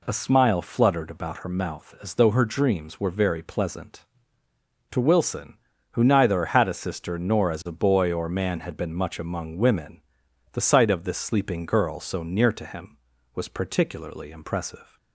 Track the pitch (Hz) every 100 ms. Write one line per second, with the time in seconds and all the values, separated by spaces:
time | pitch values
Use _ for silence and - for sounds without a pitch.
0 | - - - 131 127 90 - - 113 85
1 | 80 78 90 82 87 92 87 76 - -
2 | 95 - 113 113 113 131 139 90 78 -
3 | 98 92 101 82 - - 95 - - -
4 | _ _ _ _ _ _ _ _ _ 135
5 | 127 175 - 76 73 - _ _ _ -
6 | 123 139 123 92 82 127 98 - 92 -
7 | - 87 90 110 92 80 87 80 101 95
8 | 90 85 82 92 95 85 87 80 85 87
9 | 90 - 82 87 80 82 123 101 - -
10 | _ _ _ _ _ - - 139 110 90
11 | 92 87 - 110 98 85 82 113 82 78
12 | - 92 82 98 120 107 - 87 - _
13 | _ _ _ - - - 90 - 165 80
14 | 78 78 76 80 - 98 - - - _
15 | _